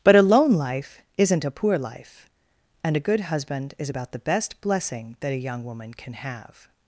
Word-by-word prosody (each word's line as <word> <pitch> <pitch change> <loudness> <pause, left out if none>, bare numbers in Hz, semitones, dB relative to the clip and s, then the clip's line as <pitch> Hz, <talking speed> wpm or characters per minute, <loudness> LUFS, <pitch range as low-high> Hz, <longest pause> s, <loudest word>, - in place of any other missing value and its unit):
But 200 +1 +10
a 200 - +11
lone 240 +7 +7
life 140 -5 -3
isn't 185 -6 +4
a 140 - -2
poor 200 +7 +1
life, 130 -5 -12 0.6
and 160 -2 +1
a - - +1
good 210 +9 +1
husband 145 -6 -5
is 150 -2 -6
about 130 -3 -7
the 125 - -7
best 200 - -2
blessing 125 - -3
that 140 -1 -3
a - - -2
young 125 -2 -7
woman 115 -1 -12
can 120 +1 -14
have." 120 -1 -12
140 Hz, 200 wpm, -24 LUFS, 125-190 Hz, 0.6 s, a